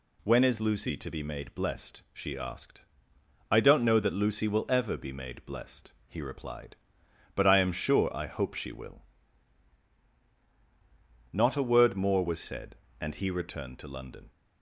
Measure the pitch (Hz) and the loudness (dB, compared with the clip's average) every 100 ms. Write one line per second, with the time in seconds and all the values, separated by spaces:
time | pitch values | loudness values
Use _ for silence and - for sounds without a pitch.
0 | _ _ 101 120 127 107 110 104 - - | _ _ 2 4 4 2 0 0 -2 -6
1 | 82 78 73 73 71 - 90 64 - - | -6 -6 -4 -6 -8 -4 -4 -4 -10 -16
2 | _ - 78 65 62 58 - - _ _ | _ -12 -8 -6 -8 -10 -16 -20 _ _
3 | _ _ _ _ _ 110 120 147 117 113 | _ _ _ _ _ 6 8 6 6 4
4 | 98 90 104 101 107 107 110 127 113 76 | 2 0 0 0 0 0 2 -2 0 -6
5 | 67 67 64 62 - 67 - - - _ | -6 -8 -10 -12 -10 -10 -10 -16 -20 _
6 | _ 82 69 62 64 57 57 - _ _ | _ -8 -8 -8 -10 -12 -14 -20 _ _
7 | _ _ _ - 95 98 92 87 - 139 | _ _ _ 2 4 6 4 0 2 2
8 | 85 69 76 - 98 - 64 55 53 - | 2 -2 -8 -4 -4 -4 -10 -10 -12 -14
9 | _ _ _ _ _ _ _ _ _ _ | _ _ _ _ _ _ _ _ _ _
10 | _ _ _ _ _ _ _ _ _ _ | _ _ _ _ _ _ _ _ _ _
11 | _ _ _ 98 120 147 123 120 120 98 | _ _ _ 0 2 2 4 6 6 4
12 | 98 98 87 82 - 62 53 - _ - | 2 2 2 -4 -6 -8 -12 -18 _ -8
13 | 76 - 95 90 82 - 65 64 73 67 | -6 -2 -2 -2 -4 -8 -10 -12 -10 -10
14 | 65 57 - _ _ _ | -12 -16 -20 _ _ _